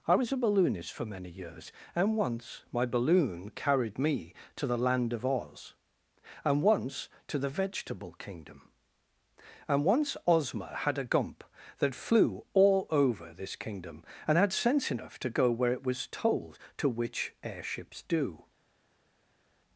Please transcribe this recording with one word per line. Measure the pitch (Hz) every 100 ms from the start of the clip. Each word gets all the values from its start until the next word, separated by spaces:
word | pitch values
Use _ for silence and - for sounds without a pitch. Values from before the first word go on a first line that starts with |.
| -
I |
was | 196 240
a | 262
balloonist | 233 202 165 95 -
for | -
many | 113 95 90
years, | 87 85 80 - - -
and | 175 208 220
once | 147 117 - - _
my | 120 123
balloon | 120 131 180 131 87 101
carried | - - 139 117 104
me | 147 131 85 - - -
to | 127
the | 120
Land | 127 127 120
of | 117 127
Oz, | 131 73 - - _ _ _ _ _ - -
and | 151 143
once | 175 196 117 - - - -
to | 143
the | 139
Vegetable | 151 196 - - 95 90
Kingdom. | - - 85 76 - - _ _ _ _ _ _ - - - -
And | 143
once | 147 262 285 - -
Ozma | 165 139 104 - -
had | - 139
a |
Gump | 127 151 98 - - - - -
that | 139
flew | - - 226 139 95 -
all | 190 196 196 190
over | 151 135 104 -
this | 87 95 -
kingdom | - 101 85 78 - - -
and | 160
had | 196
sense | - 233 285 -
enough | 120 - -
to | 127
go | 117 127
where | 117 123
it | 127
was | 131 127 -
told | - 226 147 82 - - -
to | 143
which | 117 117 - - _
airships | 113 92 - - 87 -
do. | - 165 120 80 _ _ _ _ _ _ _ _ _ _ _ _ _